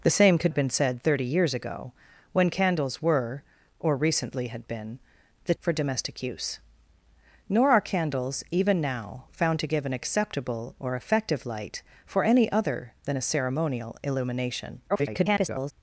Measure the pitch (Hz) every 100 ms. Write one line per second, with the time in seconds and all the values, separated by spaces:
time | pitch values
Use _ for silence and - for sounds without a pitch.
0 | 170 - 202 170 170 151 135 - 135 123
1 | 160 139 123 165 165 120 113 85 123 _
2 | - - _ 185 180 - 190 175 135 -
3 | 160 147 117 143 _ _ _ _ 160 135
4 | 160 - 117 135 123 117 117 113 107 123
5 | _ _ _ _ - - - 160 143 123
6 | - - 127 90 - - - _ _ _
7 | _ _ _ _ - 202 277 233 - 180
8 | 156 131 127 139 - 180 190 185 143 123
9 | 101 123 - - 165 160 143 151 135 127
10 | - 208 208 - 127 117 117 - 127 127
11 | - 220 - 143 120 110 104 - _ -
12 | - 190 185 247 226 214 190 123 120 _
13 | - 139 - 151 127 135 160 123 113 -
14 | 143 135 127 123 127 - - - _ 202
15 | 143 107 185 202 185 120 139 _